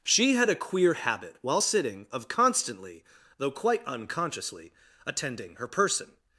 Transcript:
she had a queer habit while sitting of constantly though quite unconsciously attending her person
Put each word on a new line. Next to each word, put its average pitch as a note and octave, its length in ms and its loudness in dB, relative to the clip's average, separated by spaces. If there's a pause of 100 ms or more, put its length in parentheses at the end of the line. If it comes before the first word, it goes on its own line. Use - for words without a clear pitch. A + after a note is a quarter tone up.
she C4 300 4
had A#3+ 160 4
a F#3+ 60 4
queer F3+ 400 4
habit F#2+ 460 -2
while D3+ 200 0
sitting A2+ 520 0
of B2 160 -8
constantly F#2+ 760 0 (340)
though C#3 140 -2
quite A#3 340 0
unconsciously A2 880 -8 (340)
attending A2+ 500 -8
her A#2 120 -10
person - 440 0 (260)